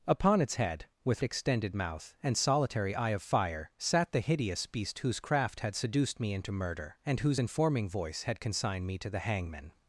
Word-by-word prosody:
Upon 195 0 +6
its 135 - +1
head, - - -1 0.2
with - - +1
extended 110 -7 0
mouth 85 -5 -5
and 135 -5 +1
solitary 115 -7 +3
eye 115 -1 0
of 100 -3 -1
fire, 80 -6 0
sat 170 0 +3
the 130 - +2
hideous 115 - 0
beast 105 -5 -5
whose 120 -10 -1
craft 140 - +1
had 105 -4 -3
seduced 125 +4 +1
me 110 -4 -1
into 95 +1 -5
murder, 90 -3 -5
and 140 -4 +1
whose 140 -2 +3
informing 130 -3 +2
voice - - -4
had - - -3
consigned 95 -2 -2
me 95 0 -4
to 105 - -7
the 100 -1 -3
hangman. 85 -7 -4
105 Hz, 195 wpm, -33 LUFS, 95-135 Hz, 0.2 s, Upon